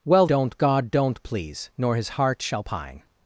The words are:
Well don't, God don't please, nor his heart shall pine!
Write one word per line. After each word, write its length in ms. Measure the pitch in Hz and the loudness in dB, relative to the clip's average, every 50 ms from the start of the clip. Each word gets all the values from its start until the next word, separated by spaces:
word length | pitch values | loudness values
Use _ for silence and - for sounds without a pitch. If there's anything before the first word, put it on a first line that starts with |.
| _ | _
Well 220 | 147 175 190 185 | 4 4 4 6
don't, 320 | 160 147 139 135 123 - | 4 4 2 2 -2 0
God 340 | - 151 139 135 135 127 110 | 0 2 2 2 2 0 0
don't 320 | - 143 139 131 117 - | 0 0 2 0 -2 -6
please, 480 | _ - 120 101 82 76 73 - - - _ - | _ -6 -6 -6 -6 -6 -12 -14 -16 -14 _ -4
nor 180 | 127 120 117 | -2 0 0
his 140 | 117 107 - | -2 -2 -6
heart 320 | - - 135 131 127 _ | -4 -2 0 0 -2 _
shall 200 | - - - 107 | -6 -6 -6 -6
pine! 440 | 104 - - 85 71 - - 71 _ _ _ _ _ | -6 -6 -8 -8 -8 -12 -16 -20 _ _ _ _ _